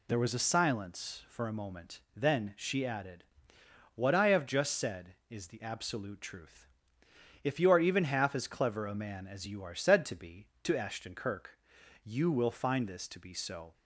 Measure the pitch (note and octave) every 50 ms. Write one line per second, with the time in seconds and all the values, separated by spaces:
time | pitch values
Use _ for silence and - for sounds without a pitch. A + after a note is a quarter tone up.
0 | _ - A#2 A#2+ A#2+ A#2 A#2 B2 - - - F3 F3 D3+ B2+ G#2+ G2 F2+ F2 -
1 | - - - - - - - - A#2 A2 A2 G#2+ G2+ G2 F2+ F2 E2+ F#2 - -
2 | _ _ _ G#2 A#2 D3+ D#3 B2 G#2 G2+ G2 - - - - C3+ C3 B2 A2+ G#2+
3 | G2 F#2 F2 E2+ - _ _ - _ - - - - - - - - _ _ -
4 | A#2+ C3 D#3 F#3 G#3 G#3 G3 F3 C#3 B2 C3+ C#3 D3 - - - - A#2 G2 F#2
5 | F2 F2+ F#2 _ _ _ A#2 G#2 F#2 - - A2 A2 A2+ A2+ A2 - - - A2
6 | G2 G2+ G#2 F#2+ - - - F#2 D#2+ - - - - _ _ _ _ _ _ _
7 | _ _ _ - - - - - _ C#3+ C#3 - E3+ F#3 F3+ E3+ E3 F3+ F3+ G3
8 | F3 C3+ C#3 C3+ C#3 C#3 - C3 - - - - C3+ A#2+ G2+ G#2+ G#2+ G2+ G#2 G#2
9 | G#2+ G#2 G2 F#2+ F#2+ F#2+ G2 G2 F2+ G2+ G2+ G2+ F#2+ F2 E2+ - - F3+ G3 F#3+
10 | D3 - G2+ F2 - E2+ E2+ F#2+ - _ _ _ _ - D#3+ B2+ G#2 G2 - -
11 | - F#2 F2+ - - C3 G#2 F2+ _ - - _ _ _ _ - - - - -
12 | _ G#2+ A2 B2+ D#3+ F3 D#3 B2 A#2+ A#2 - - - B2+ C3 C3 A#2+ G2 F2+ F2+
13 | - - - F2+ F2 F2+ F2+ - - - F#2+ E2+ E2 E2 _ _ _